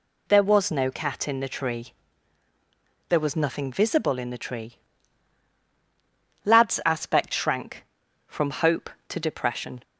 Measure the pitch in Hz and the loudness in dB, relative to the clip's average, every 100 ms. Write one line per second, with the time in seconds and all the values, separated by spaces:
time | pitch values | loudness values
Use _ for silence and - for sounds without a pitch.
0 | _ _ _ 202 196 208 - 147 131 - | _ _ _ 4 6 4 4 0 0 -2
1 | 156 - - 135 135 - 131 117 120 _ | -6 -4 -4 -4 -4 -4 -4 -4 -8 _
2 | _ _ _ _ _ _ _ _ _ _ | _ _ _ _ _ _ _ _ _ _
3 | _ 170 151 160 143 - 139 127 220 311 | _ 0 0 -2 -2 -2 -6 0 2 2
4 | 165 127 123 123 - 120 113 _ _ _ | 0 -2 -4 -8 -8 -8 -10 _ _ _
5 | _ _ _ _ _ _ _ _ _ _ | _ _ _ _ _ _ _ _ _ _
6 | _ _ _ _ - 226 226 - - 160 | _ _ _ _ 4 4 4 0 -2 -2
7 | - 147 - - - 131 - - _ _ | 0 0 0 -4 -2 -4 -8 -16 _ _
8 | _ _ _ - 143 - 160 165 - - | _ _ _ -4 -4 2 0 0 -8 -20
9 | _ - 160 - 120 - 127 127 _ | _ -6 -4 -2 -4 -4 -10 -12 _